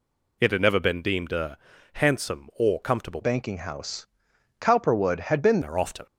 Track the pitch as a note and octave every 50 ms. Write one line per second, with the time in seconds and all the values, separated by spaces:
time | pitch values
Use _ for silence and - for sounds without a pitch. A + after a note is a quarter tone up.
0 | _ _ _ _ _ _ _ _ A#2+ A2 G2+ F#2 F#2+ G#2+ G2 F#2+ E2+ F#2 F2 F2
1 | E2 G2+ G2 F2+ E2+ D#2+ F2 E2+ D#2+ D2+ C2+ _ _ - - - _ _ _ -
2 | D3+ D3 C3+ A#2+ - - D#2+ C#2+ C#2+ - _ - A#2 A2 F2+ D#2+ - - B2+ A#2
3 | - - - - G2+ B2 B2 B2+ - A2+ G2 F2+ F2+ F2 D2 C#2 - - - -
4 | - _ _ _ _ _ _ _ _ _ _ _ - A3+ A#3+ A#3 - D3+ A#2+ G#2
5 | G2 F#2 F2 E2+ F2+ - D#3 D3 D3 G#3+ A#3 F#3 C3 D2 D#2 F2+ F2+ - - -
6 | - _ _